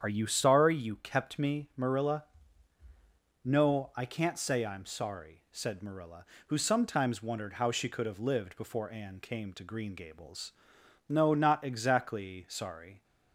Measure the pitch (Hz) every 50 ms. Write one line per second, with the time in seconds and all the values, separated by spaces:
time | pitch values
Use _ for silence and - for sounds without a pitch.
0 | - 104 104 107 110 104 - - - 135 131 143 151 165 165 151 117 110 101 -
1 | - - - 135 131 - - - 143 143 147 147 147 _ _ - 127 127 131 135
2 | 143 147 151 151 147 _ _ - - _ _ _ _ _ _ _ - - - -
3 | - _ _ _ _ _ _ _ _ 127 135 147 151 143 143 139 135 - - 123
4 | 127 - - - 165 170 160 - - - 135 120 113 104 98 95 92 - - -
5 | 117 104 101 90 78 78 80 - _ _ _ - - 123 104 87 101 101 95 95
6 | 87 85 85 87 - _ - - - - 151 147 - - 214 233 240 - - 156
7 | 135 123 117 - 110 113 117 110 107 101 95 - 120 120 117 - - 120 - -
8 | 117 110 98 101 113 135 139 120 98 92 - - 110 - - 117 107 98 110 110
9 | 104 95 92 92 - - 120 113 107 98 87 - 95 90 107 113 110 104 92 85
10 | 87 80 78 80 85 67 - - - - _ _ _ _ - - - - _ _
11 | _ - 143 156 156 156 151 147 151 151 151 147 - 139 123 113 110 131 127 123
12 | - - 117 104 98 95 92 92 87 _ - - 110 92 82 82 85 90 98 101
13 | _ _ _ _ _ _